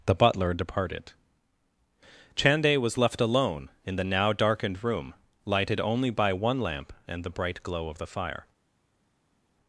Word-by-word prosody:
The 95 - +5
butler 95 -7 +4
departed. - - -5 1.2
Chande 145 0 +5
was 115 -1 -1
left 120 0 +2
alone 115 - +1 0.2
in 95 -1 -5
the 95 - 0
now 95 +3 +2
darkened 105 -3 0
room, 115 - -3 0.3
lighted 100 +1 +1
only 120 +4 0
by 105 -4 +2
one 115 +8 0
lamp 80 - -5
and 85 +1 -8
the 95 - -6
bright 90 +1 -5
glow 85 -3 -6
of 75 - -13
the - - -7
fire. - - -7
100 Hz, 150 wpm, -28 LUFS, 90-120 Hz, 1.2 s, The